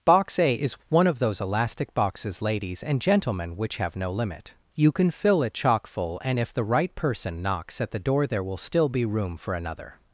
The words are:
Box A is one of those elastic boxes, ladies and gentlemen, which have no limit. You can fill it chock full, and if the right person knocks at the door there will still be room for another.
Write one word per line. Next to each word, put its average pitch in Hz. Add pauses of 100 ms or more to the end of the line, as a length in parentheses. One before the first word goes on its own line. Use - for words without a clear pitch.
Box 185
A 143
is 123 (100)
one 165
of 135
those 110
elastic 110
boxes, 104
ladies 101
and 135
gentlemen, 92
which 107
have 92
no 92
limit. 98 (200)
You 151
can 180
fill 190
it 110
chock 117
full, 87
and 127
if 117
the 117
right 127
person 90
knocks 95
at -
the 107
door 139
there 107
will 95
still 160
be 123
room 104
for 95
another. 80 (140)